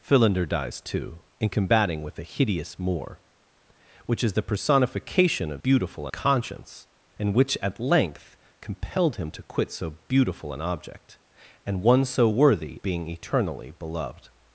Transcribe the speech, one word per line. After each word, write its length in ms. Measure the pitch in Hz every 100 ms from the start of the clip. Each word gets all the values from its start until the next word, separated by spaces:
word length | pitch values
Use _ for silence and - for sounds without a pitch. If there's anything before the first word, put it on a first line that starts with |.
Philander 440 | - 135 110 92
dies 360 | 82 80 64 -
too, 400 | - 90 53 80 _ _
in 100 | 110
combating 520 | - 92 110 101 78
with 180 | 76 -
a 40 |
hideous 540 | 80 - 120 87 - -
Moor, 440 | 92 85 - - _ _ _ _ _ _ _ - -
which 160 | 120
is 100 | 113
the 80 | 101
personification 1080 | - 101 - 139 123 101 - - 180 - 80
of 100 | 71
beautiful 440 | 127 135 87 - 71
conscience, 800 | - 139 135 - - - - - _ _ -
and 160 | 104
which 220 | 101 135 -
at 180 | 101 -
length 580 | 135 165 90 71 - _ _ _
compelled 560 | - 98 - - 170 110
him 140 | 80
to 100 | -
quit 280 | - - 104
so 260 | - 85 78 _
beautiful 440 | 131 113 87 76
an 80 | 69
object, 580 | 85 85 - - _ - _ _ - _ -
and 160 | 95
one 220 | 101 127
so 240 | 135 - 113
worthy 540 | 107 147 92 78 71
being 240 | 101 87 82
eternally 640 | 82 - 135 95 65 62
beloved. 580 | 78 82 82 67 - - _ _